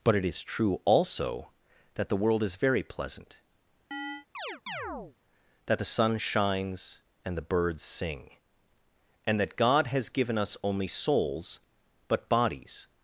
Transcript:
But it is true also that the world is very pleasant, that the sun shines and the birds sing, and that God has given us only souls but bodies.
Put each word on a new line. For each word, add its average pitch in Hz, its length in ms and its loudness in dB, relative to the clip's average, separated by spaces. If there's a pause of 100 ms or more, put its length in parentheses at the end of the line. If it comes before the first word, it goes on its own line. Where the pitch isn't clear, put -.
But 107 120 6
it 92 100 2
is 85 180 -2
true 101 420 0
also 98 640 2 (440)
that 101 140 -2
the 107 60 0
world 110 280 2
is 98 120 -2
very 131 280 2
pleasant, - 580 -10 (2250)
that 110 140 0
the 107 60 -4
sun 113 340 2
shines 95 800 -2 (240)
and 90 120 -4
the 80 60 -4
birds 85 400 0
sing, - 480 -6 (960)
and 107 140 2
that 98 160 0
God 131 320 4
has 131 200 0
given 120 280 0
us 104 260 -2
only 98 240 0
souls 85 760 0 (480)
but - 200 0
bodies. 110 600 0 (160)